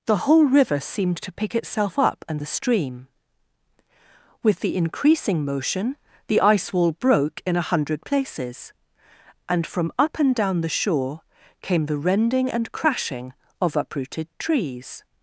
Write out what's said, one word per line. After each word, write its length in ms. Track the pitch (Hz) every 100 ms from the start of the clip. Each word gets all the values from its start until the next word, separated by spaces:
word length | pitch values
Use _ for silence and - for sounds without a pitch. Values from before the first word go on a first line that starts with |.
| -
The 180 | 202
whole 200 | - 320
river 340 | 285 277 262 143
seemed 380 | - - 185 170
to 140 | -
pick 220 | - 214
itself 460 | 233 - - 202 -
up 260 | 254 - -
and 140 | 151
the 160 | 147
stream. 540 | - - 226 139 123 131 _ _ _ _ _ _ _ _ _ _ _ _ _
With 160 | 220 185
the 160 | 196 -
increasing 680 | 165 - 294 320 - 170
motion 520 | 143 139 - 185 220 285 _ _ -
the 120 | 214
ice 320 | 202 214 -
wall 200 | 180 170
broke 500 | 160 254 185 147 - -
in 100 | 175
a 120 | 165
hundred 380 | 165 147 151 -
places, 680 | 277 262 - 123 123 - _ _ _ _ _ - _ -
and 180 | 175 160
from 260 | 185 165 -
up 200 | 302 -
and 140 | 277
down 260 | 240 196 175
the 120 | 160
shore 500 | - 214 156 131 156 _ _ _ _
came 240 | - 175 147
the 120 | 147
rending 500 | 160 202 226 254 254
and 220 | 240 226
crashing 640 | - 311 240 - 123 127 - _ _
of 160 | 175 147
uprooted 520 | 139 143 131 - 160 _
trees. 680 | - 302 156 123 - - _ _